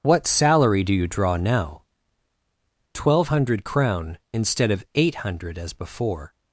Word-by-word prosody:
What 160 +3 +3
salary 145 -10 +4
do 100 +2 -1
you 90 -2 0
draw 90 0 -1
now?" 85 -6 -2 1.1
"Twelve 155 +2 +2
hundred 130 -9 0
crown 90 - -2 0.2
instead 115 +1 0
of 100 -2 -3
eight 160 +3 +2
hundred 90 -3 -8
as 85 0 -9
before. 90 -4 -7
105 Hz, 140 wpm, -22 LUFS, 90-140 Hz, 1.1 s, salary